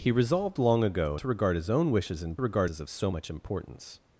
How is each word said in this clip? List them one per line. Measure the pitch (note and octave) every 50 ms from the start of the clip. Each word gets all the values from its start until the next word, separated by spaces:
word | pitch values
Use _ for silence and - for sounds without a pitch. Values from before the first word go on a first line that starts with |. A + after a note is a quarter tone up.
He | - B2+
resolved | A#2 B2 B2 A#2 E3 F#3 G3+ G3 G3
long | - B2 A#2 A#2 A#2 A2+
ago | G2+ F2 F2+ D#2+ D2 D2 D2
to | -
regard | C3 A#2+ G2+ G#2+ F#2+ F2
his | E2+ E2+ F#2
own | A2+ D3+ E3+ D#3+
wishes | A#2 G2+ F2+ - F2+ D#2+
and | E2+ E2 E2 -
regard | B2+ A#2 G2 G#2+ F#2 F2
as | D#2+ D#2
of | D2 -
so | - - G#2+
much | G2 F2+ D#2+ - -
importance. | D#2+ D2 - - G#2 F2+ - - B1+ - - - - - _ _ _